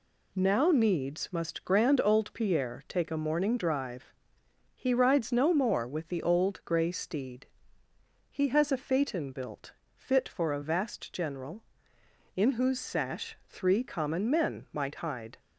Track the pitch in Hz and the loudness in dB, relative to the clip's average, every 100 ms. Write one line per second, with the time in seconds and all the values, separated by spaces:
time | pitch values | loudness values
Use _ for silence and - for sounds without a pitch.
0 | _ _ _ 185 190 208 320 285 220 170 | _ _ _ -2 2 4 4 4 4 2
1 | 131 147 - 170 165 - - 196 240 277 | -2 -6 -4 -4 -4 -8 0 2 4 4
2 | 214 214 214 - 214 160 127 123 - 185 | 4 2 0 -4 0 0 0 -8 -4 -4
3 | 165 160 156 165 196 240 175 143 131 123 | -2 -2 -2 0 0 0 0 -2 -4 -10
4 | - _ _ _ _ _ _ _ 254 247 | -14 _ _ _ _ _ _ _ -2 2
5 | 247 277 - 240 294 311 247 147 120 147 | 4 4 2 2 4 4 4 0 0 -4
6 | - 175 165 175 185 190 - 165 165 - | -4 -2 2 2 2 -2 -2 0 0 -2
7 | - 147 131 123 - _ - - _ _ | -6 -6 -6 -12 -18 _ -20 -20 _ _
8 | _ _ _ - 277 285 294 262 - 262 | _ _ _ -2 2 4 2 0 0 0
9 | 285 180 139 135 123 104 - _ _ _ | 0 -2 -6 -6 -8 -10 -16 _ _ _
10 | - 269 - - 165 143 147 170 220 - | 0 0 0 -4 -2 -2 -2 -2 -2 -10
11 | - - 160 135 131 214 _ _ _ _ | -12 -4 -4 -4 -8 -10 _ _ _ _
12 | _ _ _ - 226 233 254 262 - 160 | _ _ _ 0 2 2 0 -2 -4 -4
13 | 131 165 - - _ - 185 208 254 - | -4 -6 -10 -14 _ -2 2 2 0 -4
14 | 151 165 214 311 196 110 123 151 139 - | -2 -2 0 0 0 -4 -8 -6 -6 -4
15 | 165 127 113 - _ | -6 -6 -10 -16 _